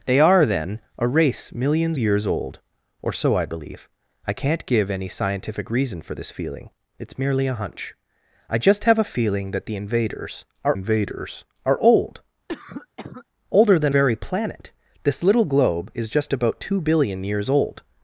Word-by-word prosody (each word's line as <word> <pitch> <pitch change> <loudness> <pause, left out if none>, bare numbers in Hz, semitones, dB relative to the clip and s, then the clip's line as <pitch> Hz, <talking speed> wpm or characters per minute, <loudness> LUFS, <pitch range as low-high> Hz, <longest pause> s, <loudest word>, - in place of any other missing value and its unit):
"They 130 +2 +4
are, 160 0 +7
then, 90 +7 -2 0.2
a 120 - 0
race 145 0 +1
millions 155 +5 0
years 105 -3 +1
old - - -3 0.4
or - - -2
so - - +1
I - - +1
believe. 80 -2 -11 0.4
I - - 0
can't 155 +4 -2
give 105 -5 +1
any 95 -1 -4
scientific 100 +4 -4
reason 120 -9 -1
for - - -9
this - - -9
feeling; - - -9 0.3
it's - - -12
merely 135 0 0
a 130 - -1
hunch. 100 -5 -8 0.6
I 115 - +1
just 200 - +4
have 225 -1 +5
a 220 - +4
feeling 100 - -2
that 95 - -4
the 110 - -5
invaders 110 +2 -4 0.2
are - - +2
invaders 105 +2 -3 0.2
are - - +3
old, - - +4 1.3
older 205 -4 +6
than 145 -2 +1
very 140 -4 +3
planet! 200 - -6 0.3
This 145 +3 +2
little 215 +5 +5
globe 130 - +1
is 115 -2 -4
just 145 +4 -1
about 120 -4 0
two 195 -1 -2
billion 145 - +1
years 105 +2 -3
old. 140 +1 0
125 Hz, 170 wpm, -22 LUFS, 105-150 Hz, 1.3 s, are